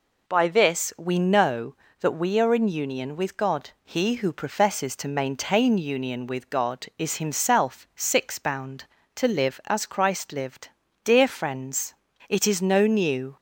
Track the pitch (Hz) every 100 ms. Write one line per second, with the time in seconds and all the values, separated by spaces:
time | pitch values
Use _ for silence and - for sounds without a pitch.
0 | _ _ _ 180 170 190 180 170 - -
1 | 170 180 180 202 170 117 117 - _ _
2 | 175 156 175 208 226 233 220 160 139 131
3 | 131 151 185 - 202 151 - _ _ 165
4 | 202 240 202 - 147 - 202 - 135 -
5 | 143 143 139 135 - 202 254 208 147 135
6 | 131 123 123 127 - 139 120 127 - -
7 | 160 - 156 139 - 240 139 - - -
8 | - 262 - - 151 135 131 135 - _
9 | _ - 254 175 135 - - 208 - -
10 | 196 185 - 143 131 - - _ _ _
11 | - 240 262 - 151 131 131 135 - _
12 | _ _ - 131 208 185 190 196 214 214
13 | 170 131 131 139